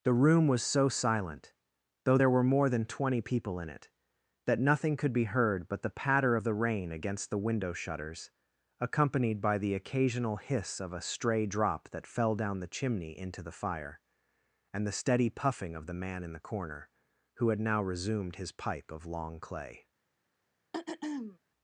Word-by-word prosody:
The 125 - +5
room 155 +6 +7
was 125 -4 +3
so 135 -1 +4
silent, 105 - -1 0.5
though 130 0 +7
there 135 -1 +7
were 125 0 +5
more 135 +2 +5
than 120 -3 +1
twenty 130 +1 0
people 105 -6 -3
in 85 -2 -7
it, 70 - -15 0.6
that - - +2
nothing 150 +3 +4
could 140 -2 0
be 120 -1 +3
heard 105 -7 +2
but 100 - -5
the - - -2
patter 135 -3 +3
of 115 - +1
the 115 -2 +1
rain 105 -6 0
against 100 +5 -5
the 105 - -1
window 105 -4 -1
shutters, 80 -1 -7 0.5
accompanied 125 -4 +2
by 105 0 +2
the 100 0 0
occasional 120 +1 0
hiss 95 - -3
of - - -7
a - - -6
stray 110 -2 0
drop 105 +1 0
that - - -9
fell 110 -3 +1
down 100 -3 -2
the 90 - -7
chimney 95 - -3
into 95 0 -9
the 85 -1 -11
fire, 80 -6 -6 0.7
and 105 +2 -2
the 105 - -2
steady 125 +2 +3
puffing 105 -10 -2
of 80 -1 -10
the 90 - -8
man 90 0 -6
in 85 -1 -10
the 80 - -11
corner, 80 -8 -8 0.5
who 120 - +2
had 110 -1 +2
now 110 -1 +2
resumed 95 0 -3
his 90 -3 -7
pipe - - -6
of 80 +2 -12
long 80 -1 -7
clay. - - -11
105 Hz, 180 wpm, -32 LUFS, 90-125 Hz, 0.7 s, room